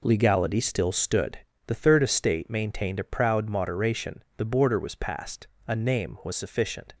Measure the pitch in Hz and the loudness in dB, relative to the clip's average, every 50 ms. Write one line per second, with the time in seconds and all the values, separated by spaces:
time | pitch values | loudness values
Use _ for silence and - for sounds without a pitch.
0 | - 120 113 104 113 107 98 95 87 80 98 113 - - - - 87 90 90 - | 4 2 4 4 6 4 4 4 2 2 0 0 -2 0 0 0 0 0 0 -2
1 | - - - 101 71 - - - - _ _ _ _ - 110 - - 151 156 151 | 0 2 2 0 0 0 -6 -14 -20 _ _ _ _ -6 -6 2 6 6 6 6
2 | 143 - - - - 117 85 82 - - 110 110 107 107 - - 104 95 95 101 | 4 2 0 0 0 0 0 0 -2 -4 -4 -4 -4 -4 -4 -4 -4 -2 -2 -4
3 | 95 _ - - 123 113 110 107 107 107 104 101 90 87 87 90 107 113 113 - | -6 _ -2 0 2 2 2 2 0 0 -2 -2 -2 -2 -2 0 0 0 0 -2
4 | - - - - _ _ _ - 110 110 120 131 139 127 117 95 73 71 - _ | -6 -10 -10 -12 _ _ _ -6 -4 0 2 2 4 4 2 0 -2 -4 -6 _
5 | - - 80 - - - - - - - _ _ - - 113 113 110 127 131 117 | -6 -4 -4 -6 -8 -12 -14 -16 -18 -20 _ _ -6 -4 -4 -2 0 0 0 0
6 | 90 64 107 - - 92 - - - - - - 110 - - - - - - _ | -2 -6 -8 -10 -10 -8 -8 -8 -8 -4 -2 -2 -2 -2 -2 -12 -14 -16 -20 _